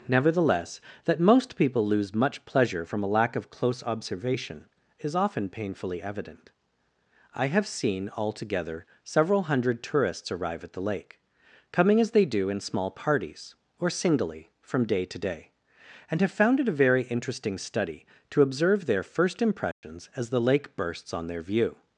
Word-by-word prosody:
Nevertheless, 130 - +3 0.2
that 165 -1 +2
most 235 +8 +6
people 135 - +2
lose 105 -1 0
much 130 +6 +1
pleasure 115 -11 +1
from 105 +5 -5
a 100 - -2
lack 110 +3 +3
of - - -5
close 125 0 -2
observation 115 - -4 0.4
is 150 +2 -5
often 180 - 0
painfully 95 -3 -7
evident. 100 0 -10 0.8
I 130 +2 0
have 210 +6 +2
seen, 100 - -2
altogether, 100 -6 -4 0.2
several 195 +6 +3
hundred 125 -7 0
tourists - - -1
arrive - - -5
at - - -15
the - - -9
lake, - - -5 0.5
coming 205 +6 +5
as 225 -2 +2
they 210 -4 +6
do 100 - -1
in 100 0 -3
small 95 0 -3
parties, - - -3 0.2
or 175 0 0
singly, 85 - -1
from 125 -4 -1
day 90 - 0
to - - -11
day, - - -6 0.6
and 160 +3 -1
have 195 - +4
found 235 +6 +4
it 275 -7 +1
a 145 -8 +3
very 130 -1 +6
interesting 120 -4 -4
study - - -5 0.2
to 145 - +3
observe 170 +8 +3
their - - +2
first 175 +5 0
impressions 85 - -3
as 120 -3 -5
the 125 -2 +2
lake 135 +4 +2
bursts 85 -1 -6
on 85 0 -5
their 85 -1 -7
view. 105 +7 0
125 Hz, 165 wpm, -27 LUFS, -, 0.8 s, most